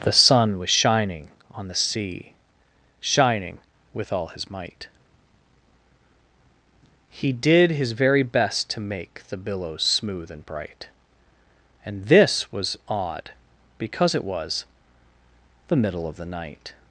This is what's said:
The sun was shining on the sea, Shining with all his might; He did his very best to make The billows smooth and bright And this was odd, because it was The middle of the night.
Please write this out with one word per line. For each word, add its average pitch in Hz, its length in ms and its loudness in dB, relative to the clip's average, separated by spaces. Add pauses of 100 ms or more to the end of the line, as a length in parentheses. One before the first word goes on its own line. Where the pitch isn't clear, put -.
The 107 80 4
sun 110 460 6
was 90 140 -4
shining 104 540 2 (280)
on 98 140 -12
the 90 80 -10
sea, - 560 -4 (720)
Shining 104 540 2 (380)
with 110 180 -6
all 85 180 -4
his - 200 -12
might; 92 360 -12 (2250)
He 139 200 -2
did 160 400 4
his 139 220 -2
very 135 300 4
best 120 480 0
to - 80 -6
make 101 500 -8
The 101 80 -6
billows 92 460 -6
smooth 90 480 -2
and 78 120 -14
bright - 440 -12 (1000)
And 101 220 -8
this 170 440 6
was 101 260 -6 (100)
odd, 90 420 -4 (480)
because 170 380 -2
it 143 80 -2
was 82 420 -6 (1040)
The 180 60 0
middle 90 340 0
of 78 60 -10
the 87 100 -12
night. 85 480 -12 (160)